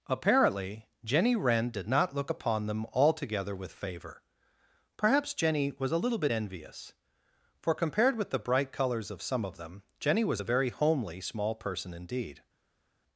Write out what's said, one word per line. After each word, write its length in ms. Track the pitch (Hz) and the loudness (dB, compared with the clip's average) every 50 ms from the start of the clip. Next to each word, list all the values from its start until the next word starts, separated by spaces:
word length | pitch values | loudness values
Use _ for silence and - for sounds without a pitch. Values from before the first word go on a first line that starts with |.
| _ | _
Apparently, 800 | - 135 - - 190 240 269 247 156 98 98 95 95 104 110 - _ _ _ - | -2 -4 0 2 4 4 6 4 4 2 0 -4 -4 -6 -10 -14 _ _ _ -4
Jenny 320 | 107 123 156 202 247 247 | 2 2 4 4 4 2
Wren 340 | 220 147 127 117 113 113 120 | 4 4 4 4 4 2 0
did 180 | 113 104 87 | -2 -4 -2
not 280 | 104 127 143 143 135 135 | 2 2 2 2 2 0
look 160 | 143 135 - | -4 -2 -2
upon 380 | 156 - - 123 110 107 104 | -6 -2 0 0 0 2 0
them 180 | 104 107 110 110 - - | 0 -2 -2 -4 -2 2
altogether 600 | 123 139 160 156 - - 107 110 98 98 101 98 | 4 4 4 4 2 -4 -2 -2 -2 -2 -4 -6
with 160 | 92 95 87 | -6 -8 -10
favor. 520 | - - - 95 90 85 - - - - _ _ _ _ _ _ _ _ _ _ _ _ _ _ _ | -8 -8 -8 -6 -6 -8 -10 -14 -16 -16 _ _ _ _ _ _ _ _ _ _ _ _ _ _ _
Perhaps 360 | - - 214 262 285 285 - - | 0 2 4 4 4 2 -2 -2
Jenny 400 | - 165 160 156 147 139 143 139 | 0 2 2 2 2 0 -2 -2
was 180 | _ 135 127 | _ -2 0
a 60 | 151 | 0
little 220 | 170 190 247 240 202 | 0 0 0 0 0
bit 140 | 156 139 | 2 2
envious, 640 | 117 110 110 95 92 85 73 - - - - - _ _ _ _ _ _ _ _ _ _ _ _ _ _ | 2 0 0 -2 -6 -8 -10 -12 -14 -14 -16 -16 _ _ _ _ _ _ _ _ _ _ _ _ _ _
for 120 | - 170 156 | -2 -2 0
compared 420 | - 170 156 - 202 233 262 254 | 0 -2 -2 2 2 2 2 2
with 140 | 220 202 - | 0 -4 -2
the 80 | - 117 | -2 -4
bright 340 | - - 123 131 139 135 | 0 2 2 2 2 0
colors 380 | - - 139 127 120 113 104 - | -2 -2 0 0 0 -2 -4 -6
of 120 | 101 87 | -8 -8
some 220 | - - 135 120 107 | -4 -4 -2 -2 -2
of 120 | 95 85 | -4 -6
them 260 | - 82 82 90 101 _ _ _ _ | -10 -12 -12 -12 -16 _ _ _ _
Jenny 260 | - 143 165 220 233 | 0 0 2 2 2
was 180 | 175 120 98 | 0 0 -2
a 40 | 98 | 0
very 260 | 101 120 131 135 123 | 0 0 0 0 -2
homely 520 | - - 151 156 165 143 113 87 82 92 | -2 0 0 2 2 0 -2 -4 -6 -8
small 340 | - - - 107 104 110 113 | -10 -8 -4 -2 -2 -2 -2
person 380 | - - 101 92 - - 90 85 | -2 -4 -6 -6 -4 -8 -8 -10
indeed. 500 | 87 90 - 123 127 107 76 71 - _ _ _ _ _ _ _ _ _ _ _ _ _ _ _ | -10 -8 -6 -4 -4 -4 -6 -10 -14 _ _ _ _ _ _ _ _ _ _ _ _ _ _ _